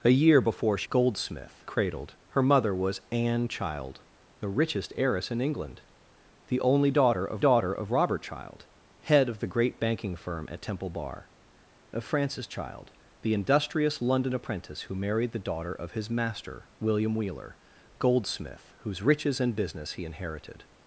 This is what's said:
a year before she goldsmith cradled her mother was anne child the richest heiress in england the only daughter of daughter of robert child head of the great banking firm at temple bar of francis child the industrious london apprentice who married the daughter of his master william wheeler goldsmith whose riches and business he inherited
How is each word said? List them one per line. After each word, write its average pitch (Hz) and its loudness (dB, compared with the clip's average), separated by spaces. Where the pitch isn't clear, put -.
a 127 8
year 156 8
before 104 0
she - -8
goldsmith 120 0
cradled 80 -4
her 135 2
mother 127 4
was 95 0
anne 117 0
child 73 -6
the 104 -4
richest 104 -2
heiress 107 -2
in 117 -2
england 113 -4
the 127 0
only 143 4
daughter 120 4
of 104 -4
daughter 117 4
of 101 -4
robert 127 0
child - -12
head 143 4
of 107 -8
the 113 -2
great 117 0
banking 110 -2
firm 82 -8
at 80 -10
temple 92 -6
bar 76 -8
of 117 -4
francis 143 -2
child - -10
the 107 2
industrious 147 0
london 127 2
apprentice - -6
who 95 -8
married 107 0
the 101 -6
daughter 85 -4
of 87 -8
his 110 -6
master 117 -6
william 110 2
wheeler 87 -4
goldsmith 113 0
whose 95 -6
riches 143 2
and 123 0
business 87 -4
he 90 -8
inherited 80 -10